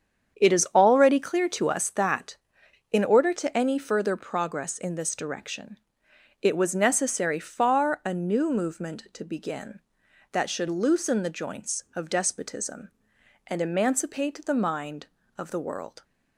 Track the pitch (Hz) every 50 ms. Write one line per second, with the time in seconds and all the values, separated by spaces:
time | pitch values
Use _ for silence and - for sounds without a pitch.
0 | _ _ _ _ _ _ _ - 202 190 185 180 - - - 185 190 214 247 269
1 | 277 269 277 269 - - - 349 359 349 - - 165 151 - - - - _ -
2 | 196 185 147 - - - - _ _ _ _ _ _ _ _ _ _ _ - 208
3 | 202 - 208 247 285 349 349 - - 285 - 233 247 262 269 277 277 - 214 208
4 | 202 208 190 - - - - 175 175 165 165 147 139 - - - - 180 170 165
5 | 160 - - - 156 151 - - - - - - - - 208 _ _ _ _ _
6 | _ _ - - - _ _ _ - 196 156 170 185 180 185 190 202 240 269 -
7 | 277 247 - - 185 165 151 165 - - - - 240 247 262 277 285 302 294 -
8 | _ 190 185 180 175 180 202 247 311 330 277 208 175 165 156 - 170 165 160 131
9 | - - _ - 175 165 165 147 - - 160 - - - - 196 _ _ _ _
10 | _ _ _ _ _ _ - 180 - - - - 175 170 170 175 208 277 339 349
11 | - 320 247 208 180 175 165 - 165 - - - - - - - - _ _ 180
12 | 165 160 - 180 180 - - - - - - - - - - - - - _ _
13 | _ _ _ _ _ _ _ _ _ - 185 175 170 165 170 185 208 254 262 -
14 | - 302 - 277 277 294 285 - - - 285 247 202 165 160 147 147 147 151 147
15 | - _ _ _ _ _ _ - 175 160 - 170 143 - 90 92 87 - _ -
16 | _ _ _ _ _ _ _